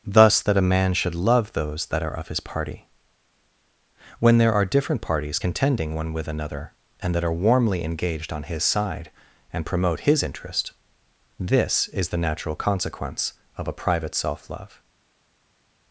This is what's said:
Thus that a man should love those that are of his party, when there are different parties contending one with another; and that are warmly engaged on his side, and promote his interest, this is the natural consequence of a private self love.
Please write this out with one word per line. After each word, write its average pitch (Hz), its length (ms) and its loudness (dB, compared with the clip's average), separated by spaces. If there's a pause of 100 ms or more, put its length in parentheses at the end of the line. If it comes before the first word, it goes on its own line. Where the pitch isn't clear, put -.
Thus 107 360 6
that 101 160 2
a 98 40 6
man 92 320 2
should 90 200 -2
love 104 400 0
those 78 340 -4
that 80 140 -2
are 80 160 -6
of 82 120 -8
his - 100 -6
party, - 480 -8 (1300)
when 117 180 8
there 113 160 6
are 101 120 2
different 139 360 0
parties 76 380 -2
contending 87 600 0
one 80 180 -2
with 80 160 -4
another; 76 460 -6 (260)
and 87 140 0
that 85 100 2
are 85 180 0
warmly 107 400 2
engaged 82 480 -4
on 78 120 -6
his 80 200 -4
side, 87 480 -2 (440)
and 82 100 -4
promote 90 360 0
his 147 220 2
interest, - 500 -8 (680)
this 95 540 0
is 92 160 -2
the 85 120 0
natural 78 320 -2
consequence - 760 -4 (240)
of 80 100 -6
a 80 120 -6
private 82 360 -2
self - 360 -6
love. 85 320 -12 (1080)